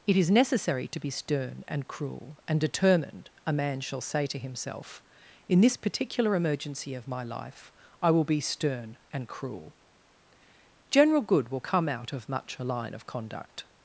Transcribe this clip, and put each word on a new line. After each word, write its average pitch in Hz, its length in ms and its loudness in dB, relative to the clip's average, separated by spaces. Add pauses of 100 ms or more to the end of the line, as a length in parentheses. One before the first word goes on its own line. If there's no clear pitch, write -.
It 190 100 6
is 175 140 4
necessary 202 580 2
to - 100 -8
be 143 100 -4
stern 131 580 -4
and 147 200 -4
cruel 135 500 -10 (100)
and 156 120 2
determined, 165 720 2 (160)
a 156 80 0
man 143 280 -2
shall 131 200 -6
say 147 260 -2
to 139 120 -6
himself. - 640 -10 (440)
In 180 140 8
this 247 160 6
particular 214 580 0
emergency 147 580 -2
of 127 140 -10
my 127 160 -6
life 120 500 -10 (280)
I 170 100 6
will 165 120 6
be 151 180 2
stern 123 560 -4 (140)
and 127 160 -6
cruel. 107 460 -10 (1200)
General 302 300 6
good 143 280 2
will 127 120 -4
come 165 280 0
out 120 240 -6
of 127 160 -8
much - 300 -6
a 127 60 -6
line 120 300 -4
of - 120 -14
conduct. - 600 -10 (180)